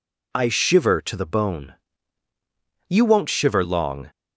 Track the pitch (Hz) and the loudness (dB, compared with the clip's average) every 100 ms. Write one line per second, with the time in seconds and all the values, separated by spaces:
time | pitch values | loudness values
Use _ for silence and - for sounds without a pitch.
0 | _ _ _ 123 123 - - 175 117 85 | _ _ _ -2 -2 0 2 2 4 0
1 | - 92 80 107 104 82 67 - _ _ | -2 -8 -4 -2 -2 -4 -10 -20 _ _
2 | _ _ _ _ _ _ _ _ _ 190 | _ _ _ _ _ _ _ _ _ 0
3 | 233 214 156 - 143 101 87 87 73 69 | 4 2 2 -2 0 0 0 -2 -2 -6
4 | 71 _ _ | -14 _ _